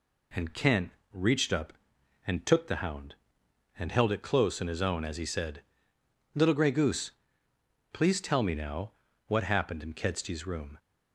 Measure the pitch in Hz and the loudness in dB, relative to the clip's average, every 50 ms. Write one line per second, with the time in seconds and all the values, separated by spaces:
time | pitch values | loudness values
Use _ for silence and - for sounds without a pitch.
0 | _ _ _ _ _ _ - 92 85 82 - - - 143 123 98 87 - - _ | _ _ _ _ _ _ -6 -6 -6 -6 -6 0 2 4 4 4 0 -4 -10 _
1 | _ _ - 95 90 110 135 135 - - 95 78 73 - - _ _ _ _ _ | _ _ -8 0 2 2 4 2 2 0 0 -2 -2 -6 -14 _ _ _ _ _
2 | _ _ _ _ _ - 90 87 - - 165 165 165 - 92 - 95 82 73 71 | _ _ _ _ _ -4 -4 -2 4 4 4 4 4 -4 -6 -4 -4 -6 -6 -8
3 | 71 73 - _ _ _ _ _ _ _ _ _ _ _ _ - 90 80 - 123 | -12 -16 -20 _ _ _ _ _ _ _ _ _ _ _ _ -8 -8 0 2 2
4 | 120 107 104 95 - - - 139 113 90 - - 95 87 85 80 95 95 90 82 | 2 2 0 -4 -2 0 4 4 4 2 0 -2 -4 -4 -2 0 0 0 0 -2
5 | 78 78 76 82 85 - - 98 82 78 76 - _ _ _ _ _ _ _ _ | -4 -6 -6 -6 -6 -4 -4 -4 -4 -4 -8 -12 _ _ _ _ _ _ _ _
6 | _ _ _ _ _ _ _ 147 160 160 156 139 156 147 127 151 151 123 90 - | _ _ _ _ _ _ _ 2 2 2 4 4 2 2 4 4 2 2 2 0
7 | - - _ _ _ _ _ _ _ _ _ _ _ _ _ _ _ _ - - | -6 -10 _ _ _ _ _ _ _ _ _ _ _ _ _ _ _ _ -2 0
8 | 156 185 190 185 - - 151 135 110 92 80 73 76 73 73 80 101 110 _ _ | 2 2 2 0 0 0 2 2 2 0 0 -2 -4 -4 -4 -6 -6 -8 _ _
9 | _ _ _ _ _ _ 107 110 101 87 104 95 87 - 90 78 76 82 80 - | _ _ _ _ _ _ 0 0 2 2 2 2 2 -2 -6 -8 -8 -10 -8 -4
10 | - 98 87 - - - 87 76 80 92 87 80 73 71 73 - _ _ _ _ | -4 -2 -2 -4 -6 -6 -8 -6 -6 -6 -6 -6 -8 -12 -14 -18 _ _ _ _
11 | _ _ | _ _